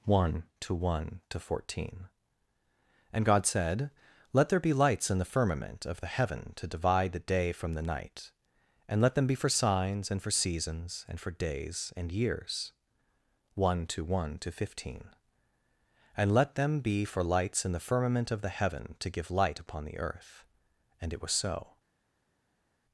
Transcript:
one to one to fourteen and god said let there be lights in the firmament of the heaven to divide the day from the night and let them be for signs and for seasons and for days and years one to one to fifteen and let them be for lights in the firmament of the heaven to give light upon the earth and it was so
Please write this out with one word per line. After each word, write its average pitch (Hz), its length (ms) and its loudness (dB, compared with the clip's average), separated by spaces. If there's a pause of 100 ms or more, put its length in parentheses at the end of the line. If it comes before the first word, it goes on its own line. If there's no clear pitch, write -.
one 85 420 4 (160)
to - 120 -4
one 85 560 -2
to - 80 -8
fourteen - 680 -6 (1080)
and 110 100 0
god 104 220 6
said 98 460 0 (420)
let 139 160 6
there 185 100 4
be 160 140 2
lights 135 380 4
in 95 80 4
the 90 60 2
firmament 71 600 0
of - 160 -6
the - 60 -8
heaven - 480 -2
to - 100 -8
divide 92 460 2
the 87 80 -6
day 90 320 2
from 85 220 -4
the 78 100 -4
night 78 480 -6 (580)
and 104 100 2
let 123 140 6
them 139 140 4
be 131 80 2
for 143 120 -2
signs 98 600 2
and 98 100 0
for 104 120 -4
seasons 82 760 -2
and - 120 -8
for - 100 -6
days 78 680 -6
and 87 160 -4
years - 640 -4 (800)
one 90 340 2
to - 160 -6
one 80 360 -2
to 90 120 -6
fifteen - 580 -8 (1080)
and 101 160 4
let 135 220 4
them 147 240 2
be 104 260 0
for 92 180 -2
lights 90 400 2
in 95 80 0
the 85 80 0
firmament 123 520 0
of 107 100 -2
the 98 80 -4
heaven 90 520 -2
to - 80 -4
give 85 220 -6
light 87 300 2
upon 76 240 -8
the 76 140 -10
earth - 480 -8 (520)
and 85 140 -4
it - 80 -8
was - 140 -6
so - 400 -4 (1200)